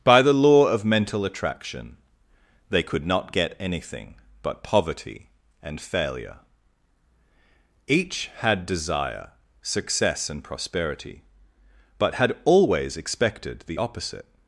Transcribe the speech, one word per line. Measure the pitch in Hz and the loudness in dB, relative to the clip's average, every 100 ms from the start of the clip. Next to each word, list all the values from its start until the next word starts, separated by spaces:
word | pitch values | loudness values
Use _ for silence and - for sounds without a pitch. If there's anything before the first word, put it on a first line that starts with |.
By | - 123 | 8 6
the | 135 | 6
law | 139 143 143 | 6 8 8
of | 135 107 | 6 2
mental | 107 110 104 107 | 2 2 0 -2
attraction | 98 - 82 - - 65 57 - _ _ _ _ _ _ _ | -4 -4 -6 -6 -12 -12 -14 -20 _ _ _ _ _ _ _
they | 92 | -2
could | 85 76 | 0 -4
not | 80 92 - | 0 -2 0
get | 98 85 - | -2 -2 -2
anything | 95 85 - 60 50 - _ - | -4 -4 -6 -14 -14 -20 _ -8
but | 76 - | -8 -8
poverty | - 107 80 73 - - - _ _ _ | 2 2 2 -8 -12 -16 -20 _ _ _
and | 80 76 | -12 -12
failure. | - 90 76 64 50 50 _ _ _ _ _ _ _ _ _ _ _ _ _ _ - | -6 -4 -4 -6 -12 -18 _ _ _ _ _ _ _ _ _ _ _ _ _ _ 0
Each | 151 185 - - - | 0 0 -8 -10 -2
had | 113 101 | 0 0
desire | 90 90 78 73 65 50 - _ _ _ | -2 -4 -2 -4 -4 -8 -16 _ _ _
success | - 104 - - 101 76 - | -6 -6 -4 -2 -2 -2 -8
and | 73 | -10
prosperity | - 69 - 90 80 71 - - _ _ _ _ _ _ _ _ | -12 -12 -6 -4 -4 -6 -14 -18 _ _ _ _ _ _ _ _
but | 92 | -2
had | - 123 - | 2 0 2
always | - 180 160 78 69 82 | 4 6 6 2 -2 -8
expected | - - 113 - 67 58 - | -10 -2 -2 -2 -12 -12 -10
the | |
opposite. | 82 117 - - - - _ | -6 -6 -6 -12 -14 -18 _